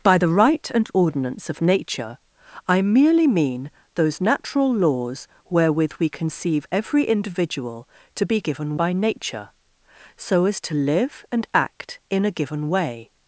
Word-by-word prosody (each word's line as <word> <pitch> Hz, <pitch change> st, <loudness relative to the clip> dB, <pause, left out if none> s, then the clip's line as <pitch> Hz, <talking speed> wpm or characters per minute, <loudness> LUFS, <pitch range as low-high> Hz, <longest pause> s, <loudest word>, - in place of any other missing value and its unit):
By 190 Hz, -2 st, +7 dB
the 175 Hz, -1 st, +2 dB
right 225 Hz, -, +4 dB
and 230 Hz, -2 st, +1 dB
ordinance 145 Hz, -8 st, 0 dB
of 155 Hz, -, -7 dB
nature, 185 Hz, +3 st, 0 dB, 0.5 s
I 185 Hz, +1 st, +4 dB
merely 295 Hz, +11 st, +5 dB
mean 140 Hz, -, 0 dB, 0.3 s
those 155 Hz, -2 st, 0 dB
natural 270 Hz, +5 st, +1 dB
laws 135 Hz, -, -1 dB, 0.2 s
wherewith 160 Hz, -3 st, +2 dB
we 165 Hz, -2 st, +1 dB
conceive 160 Hz, -1 st, -3 dB
every 220 Hz, +10 st, +1 dB
individual 170 Hz, -, -3 dB, 0.3 s
to 200 Hz, -, -1 dB
be 225 Hz, -2 st, +1 dB
given 150 Hz, -4 st, -4 dB
by 170 Hz, +2 st, 0 dB
nature, 215 Hz, +4 st, -3 dB, 0.7 s
so 180 Hz, -2 st, +1 dB
as 200 Hz, 0 st, -1 dB
to 155 Hz, -, -5 dB
live 150 Hz, -, -1 dB
and 235 Hz, -2 st, -2 dB
act -, -, -1 dB
in 195 Hz, +1 st, +1 dB
a 210 Hz, -, +1 dB
given 150 Hz, -3 st, -5 dB
way. 150 Hz, -11 st, -3 dB
175 Hz, 150 wpm, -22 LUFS, 150-210 Hz, 0.7 s, By